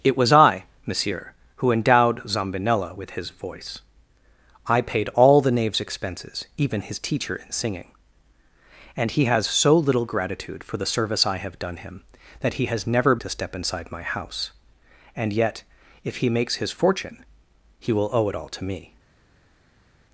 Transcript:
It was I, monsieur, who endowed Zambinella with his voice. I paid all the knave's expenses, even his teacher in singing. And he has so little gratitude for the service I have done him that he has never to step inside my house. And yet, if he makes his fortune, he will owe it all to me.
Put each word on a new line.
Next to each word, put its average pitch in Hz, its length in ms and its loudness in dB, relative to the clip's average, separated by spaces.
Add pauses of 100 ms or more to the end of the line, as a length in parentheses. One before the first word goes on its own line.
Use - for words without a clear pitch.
It 135 140 2
was 123 160 4
I, 135 320 6 (220)
monsieur, - 460 -4 (240)
who 127 140 2
endowed 120 560 4
Zambinella 98 680 -2
with 95 180 -12
his 87 200 -8
voice. - 500 -12 (840)
I 120 140 4
paid 107 280 -2
all 139 320 8
the 131 100 2
knave's 113 300 0
expenses, - 640 -8 (120)
even 113 260 0
his - 180 -10
teacher - 340 -4
in - 160 -12
singing. 98 400 -6 (1040)
And 113 160 -2
he 147 140 2
has 113 240 2
so 151 280 4
little 131 280 2
gratitude 92 580 -6
for - 140 -8
the 98 80 -4
service 107 420 -2
I 95 120 -2
have 92 200 -10
done 87 180 -8
him 90 260 -16 (360)
that - 160 -2
he 127 120 0
has 113 200 -4
never 123 320 4
to - 120 -10
step - 240 -8
inside 87 380 -6
my 85 100 -10
house. - 480 -8 (680)
And 107 160 -2
yet, 110 300 0 (400)
if - 140 -8
he 127 140 0
makes 117 260 -2
his - 160 -6
fortune, - 520 -2 (540)
he - 140 -2
will 104 200 2
owe 113 180 2
it 87 60 -6
all 76 120 -8
to - 160 -10
me. 92 300 -8 (1200)